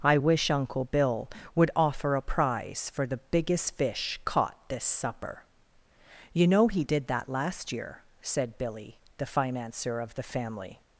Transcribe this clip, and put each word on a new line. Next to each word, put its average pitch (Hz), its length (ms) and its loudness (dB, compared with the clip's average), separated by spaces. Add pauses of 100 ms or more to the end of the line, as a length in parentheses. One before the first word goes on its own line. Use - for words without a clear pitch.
"I 147 140 6
wish 156 340 2
Uncle 135 360 0
Bill 127 420 0 (260)
would 165 220 6
offer 143 400 2
a 135 60 0
prize - 720 -2
for 139 120 0
the 123 140 -4 (100)
biggest 170 480 0
fish - 480 -2
caught - 320 0 (100)
this 123 160 -6
supper - 600 -6 (920)
you 175 80 6
know 202 220 6
he 196 160 0
did 143 260 0
that 123 220 -4
last 135 420 -4
year," 110 280 -8 (220)
said 123 360 -4
Billy, 110 400 -8 (200)
the 135 80 -4
financier 123 760 -2
of 113 140 -8
the 127 80 -6
family. 110 580 -6 (180)